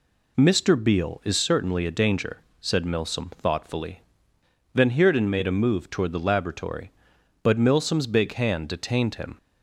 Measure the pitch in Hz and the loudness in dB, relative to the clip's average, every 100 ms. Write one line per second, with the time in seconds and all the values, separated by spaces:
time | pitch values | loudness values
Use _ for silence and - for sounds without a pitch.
0 | _ _ _ - 147 190 - 147 110 98 | _ _ _ 4 4 4 2 2 4 2
1 | 80 82 - 95 - 165 92 90 85 82 | 0 -6 -4 -2 0 0 0 -2 -2 0
2 | 107 95 - - _ _ - 95 87 85 | 0 0 -4 -12 _ _ -2 -2 0 -4
3 | 80 - 85 - 87 76 - 82 82 92 | -4 -8 -10 -4 -2 -2 -4 -8 -8 -12
4 | _ _ _ _ _ _ _ 127 127 127 | _ _ _ _ _ _ _ 0 2 4
5 | 190 139 104 98 92 95 120 95 - - | 2 4 0 0 0 0 0 -2 -4 -4
6 | 90 85 90 101 87 80 90 78 92 _ | -4 -2 0 0 -2 -8 -10 -10 -12 _
7 | _ _ _ _ 113 110 120 147 - 160 | _ _ _ _ 0 4 4 4 2 -4
8 | 123 110 101 - 120 85 78 87 - 123 | 0 0 0 -2 -2 -2 -6 -8 -4 -2
9 | 117 - 80 - _ _ | -2 -4 -12 -14 _ _